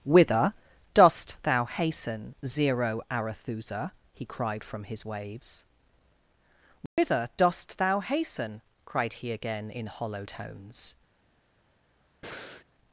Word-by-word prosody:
"'Whither 145 -7 +6 0.4
dost - - +7
thou 120 -1 +2
hasten, 120 -8 +1
zero 125 -4 +3
Arethusa?' 110 -1 -6 0.2
he - - -12
cried 110 -1 -6
from 105 -1 -11
his 110 +1 -2
waves. 105 +2 -4 1.2
'Whither 325 - -1
dost 180 -1 +3
thou 190 +1 +1
hasten?' 200 - +1 0.2
cried 115 -1 -3
he 120 - -9
again 110 -1 -7
in 115 0 -9
hollow 105 -1 -8
tones. 100 +2 -4
115 Hz, 95 wpm, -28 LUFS, 110-140 Hz, 1.2 s, dost